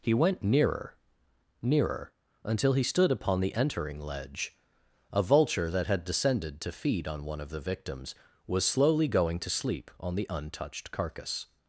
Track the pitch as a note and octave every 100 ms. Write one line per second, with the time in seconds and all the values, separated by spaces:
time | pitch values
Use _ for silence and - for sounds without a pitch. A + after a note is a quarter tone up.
0 | - A2+ E3+ F#3+ G2 C3+ A2+ - - _
1 | _ _ _ _ _ _ A#2+ D3+ F#2+ -
2 | - _ _ _ - A2 C3+ C3+ B2+ -
3 | F3+ B2+ - F#2 F#2+ - C#3+ F2 D2+ D2+
4 | D2 C#2+ C#2 C#2 - _ _ _ _ _
5 | _ G2+ F#2+ C#3+ D#3 - E2 F#2 E2+ F#2+
6 | E2+ - C#3 A#2+ D#2 C#2+ F2+ - D3 G2
7 | D#2 D2+ D2 D2+ D2 D#2 E2+ F#2+ - C#2
8 | C2 - _ _ - F#2 - - C#3+ D#3
9 | D3+ G2 E2+ E2+ - - C3+ D#2 - -
10 | F2+ F2+ G#2+ D#2+ D2+ - D2 - - -
11 | E2 - E2 - - _